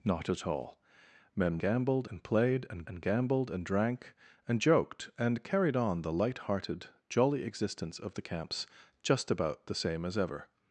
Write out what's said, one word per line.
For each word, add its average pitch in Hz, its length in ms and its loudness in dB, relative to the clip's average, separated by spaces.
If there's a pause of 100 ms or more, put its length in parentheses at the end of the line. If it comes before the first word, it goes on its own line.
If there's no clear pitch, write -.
Not 85 260 0
at 92 180 -2
all. 67 320 -4 (560)
Men 85 240 2
gambled 127 500 0
and - 180 -12
played 127 460 2
and 85 180 -10
and 87 160 -10
gambled 127 500 2
and 90 140 -4
drank 110 500 0 (320)
and 120 120 2
joked 135 580 4
and 120 260 0
carried 180 320 0
on 101 260 2
the 80 100 -2
light 104 280 0
hearted, 90 480 -4 (220)
jolly 135 340 2
existence 98 560 -6
of - 160 -8
the - 60 -6
camps - 440 -6 (380)
just - 280 2
about 85 340 0
the 95 100 -6
same 82 300 -2
as 92 120 -2
ever. 78 300 -2 (220)